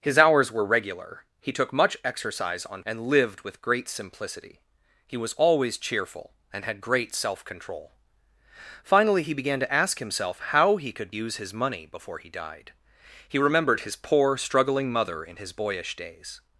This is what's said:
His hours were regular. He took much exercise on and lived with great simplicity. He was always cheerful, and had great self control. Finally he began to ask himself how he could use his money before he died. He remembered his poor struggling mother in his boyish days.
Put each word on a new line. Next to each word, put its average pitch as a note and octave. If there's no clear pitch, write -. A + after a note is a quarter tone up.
His C#3+
hours D3+
were A2
regular. F#2+
He -
took B2+
much D#3+
exercise G2
on G2
and A2+
lived B2+
with -
great B2
simplicity. -
He C3
was A2+
always C#3+
cheerful, -
and G2+
had G#2
great A#2+
self G2+
control. E2+
Finally G3
he D#3
began C3+
to C3
ask E3+
himself G2
how F#3
he C#3
could F#2+
use A2
his G2
money A2+
before E2
he E2
died. D#2+
He C#3
remembered C#3+
his -
poor C#3
struggling C3+
mother F2+
in F2
his F#2+
boyish G2+
days. E2+